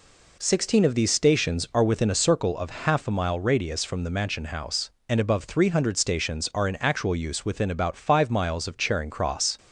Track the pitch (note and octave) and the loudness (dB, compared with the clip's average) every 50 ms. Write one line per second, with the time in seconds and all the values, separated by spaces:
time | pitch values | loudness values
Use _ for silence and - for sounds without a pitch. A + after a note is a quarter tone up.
0 | _ - - _ - - - _ - - G3 F#3 - - - A3 F#3+ C#3+ A#2+ A#2 | _ -20 -20 _ -20 -20 -16 _ 0 0 0 0 0 2 4 4 4 4 4 2
1 | A2+ G#2+ - - - D3+ D#3 C#3+ - - E2+ F2 - - - A#2 A2+ A2 A2+ - | 2 2 2 4 6 4 4 6 2 0 0 -2 -4 0 2 2 4 4 2 2
2 | A#2+ G#2 F#2 - - - E3 - - F#2 D#2+ - F2+ F2 - - - D#3 D#3 C#3+ | 2 0 2 2 4 4 2 4 2 -2 -2 -2 -6 -8 -8 -4 0 0 0 0
3 | - C3 G#2 F#2 F2+ F2 F2 F2 F#2 A#2 C#3 B2 F2+ D#2 D2+ - - - F#2+ F2+ | 0 -2 0 0 0 0 -2 0 0 2 2 2 0 -2 -4 -6 -6 -4 -4 -4
4 | F2 E2+ F2 G2 G#2 G2 - E2 D#2 D#2+ - D#2 - - - - - - _ _ | -4 -2 -2 -2 -2 -4 -4 -6 -6 -8 -8 -8 -8 -6 -6 -6 -6 -8 _ _
5 | _ - A#2+ A2+ G#2+ G#2 A2 F#2+ - - - D3+ F#3 G3+ E3+ D#3+ C#3 A#2 G2 - | _ -2 0 0 2 2 0 0 -2 -4 0 2 2 2 2 0 0 0 -2 -2
6 | - - F2+ D#2+ - - E2 D#2 D#2 - - G2+ G2+ F#2+ F#2 - B2 C#3 D3 - | -2 0 0 -2 -2 -4 -4 -4 -6 -4 -2 0 0 0 -2 -2 -2 -2 -2 0
7 | - G2 F2+ E2+ D#2+ D#2 C#2+ - - G#2 F#2+ - G#2+ F#2+ F2+ D#2+ F2+ F2 - - | -2 -2 -2 0 -2 -4 -6 -6 -6 -6 -2 -2 -2 -2 0 -2 -2 -4 -4 -6
8 | - - D3 D#3 D3+ A#2 A#2 G#2 F2+ E2+ D#2+ E2+ - - E2 - - - G#2 E2+ | 0 2 4 4 4 2 0 0 0 0 -2 -4 -6 -8 -6 -6 -4 -2 -2 -2
9 | D#2 D2+ - - F#2 C2+ C2+ - - - - - _ _ | -2 -6 -4 -2 -2 -2 -2 -2 -4 -4 -4 -6 _ _